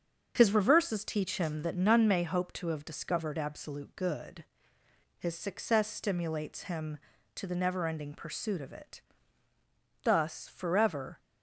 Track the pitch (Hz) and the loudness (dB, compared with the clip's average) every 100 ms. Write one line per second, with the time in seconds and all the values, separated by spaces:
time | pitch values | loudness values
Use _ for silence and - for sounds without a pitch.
0 | _ _ _ - 220 208 196 320 - 214 | _ _ _ 6 8 8 6 4 4 -6
1 | - 208 185 - 160 151 160 175 190 233 | -4 -2 -2 -2 -2 -2 -4 0 4 6
2 | 220 180 170 180 180 - 170 151 - - | 6 4 2 0 -2 -6 -4 -4 -6 -10
3 | - 170 160 151 147 147 - 143 143 - | -4 -2 -2 -4 -4 -6 -8 -8 -10 -4
4 | 180 131 135 - - _ _ _ _ _ | -2 -2 -8 -16 -18 _ _ _ _ _
5 | _ _ 170 - 202 - - 220 208 - | _ _ -6 -4 -8 -8 2 2 2 -4
6 | - 180 170 156 156 - - 170 156 151 | -4 -2 -2 -4 -6 -10 -6 -6 -4 -8
7 | _ _ _ - 175 175 180 180 165 160 | _ _ _ -10 -4 0 0 0 -2 -2
8 | 147 - 156 - - 180 139 - - - | -6 -10 -10 -6 -4 -4 -4 -12 -14 -18
9 | _ _ _ _ _ _ _ _ _ _ | _ _ _ _ _ _ _ _ _ _
10 | 240 185 156 - - - 175 185 220 156 | 2 4 2 -6 -16 -6 0 4 2 0
11 | 139 151 _ _ | -8 -12 _ _